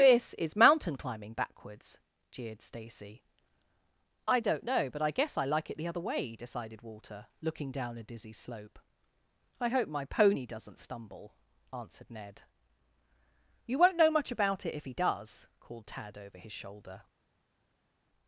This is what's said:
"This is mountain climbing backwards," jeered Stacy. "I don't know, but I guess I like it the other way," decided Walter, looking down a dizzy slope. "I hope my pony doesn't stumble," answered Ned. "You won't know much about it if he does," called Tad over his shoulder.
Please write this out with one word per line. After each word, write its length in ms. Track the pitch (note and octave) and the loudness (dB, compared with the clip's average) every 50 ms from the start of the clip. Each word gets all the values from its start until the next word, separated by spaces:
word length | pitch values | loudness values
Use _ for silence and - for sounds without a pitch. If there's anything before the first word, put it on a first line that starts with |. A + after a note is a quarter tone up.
| C4+ C4 | 10 10
"This 240 | B3 A#3+ - - - - | 8 8 6 -2 -4 -2
is 160 | E3 D#3 - | -4 -2 6
mountain 400 | G#3 A3+ C4+ D#4 D#4 - F3 C#3+ | 8 8 8 8 6 2 -2 -4
climbing 380 | - - C3+ A#2 G#2+ G#2+ G#2+ A2+ | -2 -4 -6 -6 -6 -8 -8 -2
backwards," 640 | - B2 - - - - A#2 G#2 G#2+ - - - - _ _ _ _ _ _ | -2 -2 -2 -4 -16 -14 -14 -12 -8 -8 -8 -8 -8 _ _ _ _ _ _
jeered 320 | - - A#2+ A2+ A2 - - | -10 -8 -8 -8 -8 -8 -10
Stacy. 600 | - - A#2 A2 A2+ - - G#2 G2+ G#2+ B2 _ _ _ _ _ _ _ _ _ _ _ _ _ _ _ _ _ _ _ _ _ | -10 -8 -10 -8 -6 -6 -6 -6 -8 -14 -18 _ _ _ _ _ _ _ _ _ _ _ _ _ _ _ _ _ _ _ _ _
"I 120 | - B3 B3 | 2 2 4
don't 240 | A3 G#3+ D#3+ C#3+ - | 4 2 0 0 0
know, 260 | A#3 C4 A#3 D3+ B2+ | 0 2 2 2 0
but 100 | - D3 | 0 0
I 120 | D#3 D3+ | 0 0
guess 260 | D3 - C#4 D4 - | 2 2 0 0 0
I 80 | - C#3 | 0 2
like 240 | C3+ D3 D#3 - - | 2 2 0 0 -2
it 80 | - | -6
the 100 | - D3+ | -4 -4
other 120 | - - F3 | -4 -4 -2
way," 360 | E3+ G#3+ D4 D4 D#3+ A2+ A2+ | -2 -2 -2 -2 -2 -4 -6
decided 460 | - A#2+ A#2 - B2+ A2+ A2 A2+ G#2 | -6 -6 -4 -4 -4 -6 -6 -10 -12
Walter, 460 | A#2 A2+ A2 G#2+ - - G#2+ G2+ G#2 _ _ _ | -12 -12 -12 -12 -12 -12 -12 -12 -12 _ _ _
looking 320 | D#3 D#3+ D#3 - D3 C3+ | -4 -4 -4 -2 -6 -4
down 280 | B2+ C#3 B2 A#2+ A#2+ A#2 | -4 -4 -4 -4 -6 -8
a 40 | A2 | -10
dizzy 300 | - A#2 A2+ - A2 A2 | -10 -8 -8 -6 -4 -4
slope. 460 | - - - A#2+ G#2+ G#2+ G#2 _ - _ _ _ _ _ _ _ _ _ _ _ _ _ _ _ _ | -4 -4 -4 -6 -10 -12 -14 _ -20 _ _ _ _ _ _ _ _ _ _ _ _ _ _ _ _
"I 100 | B3 A#3 | -2 0
hope 180 | A#3 C4 G#3 | 2 0 0
my 180 | C3+ D3+ C#3+ C#3 | 0 -2 -6 -4
pony 420 | - - - G#3+ G3+ F3+ C#3+ B2+ | -4 4 6 6 6 6 4 -2
doesn't 320 | A#2 A#2 A2 - - F#2+ - | -6 -8 -8 -8 -8 -6 -6
stumble," 560 | - - B2+ A#2+ A2+ G2 G2 F2 G2 G#2+ _ _ _ _ _ _ _ _ | -6 -6 -8 -10 -10 -12 -12 -12 -14 -14 _ _ _ _ _ _ _ _
answered 380 | - B2 A2+ - - - A2 _ | -10 -10 -8 -8 -10 -12 -12 _
Ned. 320 | A#2 A2 G#2 G2+ G2+ - - _ _ _ _ _ _ _ _ _ _ _ _ _ _ _ _ _ _ _ _ _ _ _ _ | -12 -10 -10 -10 -12 -16 -20 _ _ _ _ _ _ _ _ _ _ _ _ _ _ _ _ _ _ _ _ _ _ _ _
"You 100 | - A#3+ | -4 4
won't 200 | C#4 F4 F#4 F4+ | 6 6 6 8
know 120 | E4 D#4 D#4+ | 6 6 6
much 220 | D#4 D4+ C#4 - | 6 2 0 0
about 340 | A#3 - G#3 G3 G3 - - | 0 0 2 0 0 -2 -4
it 80 | F3+ | -4
if 120 | - D3 - | -4 -4 -8
he 80 | C#3 | -8
does," 560 | A#2+ - F3+ F3 G#2+ F#2 G#2+ - - - - _ _ _ | -2 0 2 2 2 0 -2 -4 -4 -4 -6 _ _ _
called 300 | - - A#2+ A#2 G#2 - | -14 -12 -12 -10 -10 -10
Tad 280 | - C3+ A2 G#2 G2 | -10 -10 -10 -10 -10
over 220 | G#2+ G2+ G2+ - F#2 | -12 -12 -12 -14 -14
his 140 | - A2 | -14 -12
shoulder. 500 | - - - G2 G2+ G#2 G2 F#2+ F#2 G#2+ - _ _ _ _ _ _ _ _ _ _ _ _ _ _ _ _ _ _ _ _ _ _ _ _ | -12 -10 -10 -12 -14 -14 -14 -14 -14 -14 -16 _ _ _ _ _ _ _ _ _ _ _ _ _ _ _ _ _ _ _ _ _ _ _ _